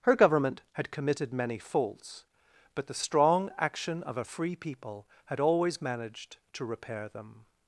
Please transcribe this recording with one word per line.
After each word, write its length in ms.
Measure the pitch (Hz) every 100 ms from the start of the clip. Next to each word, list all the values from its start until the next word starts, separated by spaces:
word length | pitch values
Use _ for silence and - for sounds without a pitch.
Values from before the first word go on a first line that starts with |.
Her 140 | -
government 480 | 262 190 151 135 - _
had 180 | - 135
committed 400 | - 143 147 135
many 280 | 127 120 110
faults; 640 | - 160 113 - - - _ _ _ _ _
but 140 | - -
the 60 |
strong 580 | 135 - 156 151 180 196 -
action 420 | 151 - - 165
of 140 | - 123
a 60 |
free 340 | 113 - 165
people 520 | 170 165 131 110 104 - _
had 140 | - 135
always 420 | 147 170 175 170
managed 560 | 139 120 113 - - - _
to 120 | -
repair 440 | 120 113 - 110 107
them. 360 | 113 107 110 - _